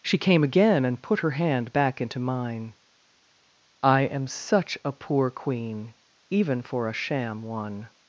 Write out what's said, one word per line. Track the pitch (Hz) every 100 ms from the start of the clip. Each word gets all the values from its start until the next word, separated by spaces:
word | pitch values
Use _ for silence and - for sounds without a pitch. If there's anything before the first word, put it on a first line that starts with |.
She | - 185
came | 190 170
again | 147 180 220 170
and | 127 120
put | - 180
her | 160
hand | 139 170 131 117
back | 143 139 -
into | 117 123
mine. | 127 127 120 113 113 107 _ _ _ _ _ _ _ _ _ _
"I | 135 135
am | 139 139 131
such | - - 208 - -
a | 143
poor | - - 139 131
Queen | 127 - 123 113 107 113 - _ _ _
even | 202 180 123
for | 120 127 113
a |
sham | 110 - 139 117 107
one." | 110 113 107 101 120 _